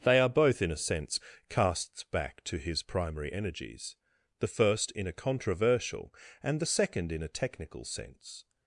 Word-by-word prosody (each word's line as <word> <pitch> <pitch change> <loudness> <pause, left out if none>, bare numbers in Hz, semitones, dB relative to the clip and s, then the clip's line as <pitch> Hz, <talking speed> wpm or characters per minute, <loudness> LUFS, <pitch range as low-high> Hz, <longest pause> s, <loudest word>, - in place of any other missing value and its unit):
They 125 +1 +9
are 130 0 +7
both 135 -3 +5
in 90 -4 +2
a 75 - -4
sense 75 - 0 0.3
casts - - +1
back - - -4
to - - -3
his 85 -2 -2
primary 80 -4 -4
energies; 100 -2 -6 0.4
the - - 0
first 105 +1 +3
in 100 -3 -5
a 90 - -5
controversial 125 0 +1 0.3
and 145 +2 0
the 170 -1 +1
second 95 - +2
in 80 0 -4
a 80 - -9
technical - - -5
sense. - - -9
100 Hz, 165 wpm, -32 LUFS, 85-130 Hz, 0.4 s, They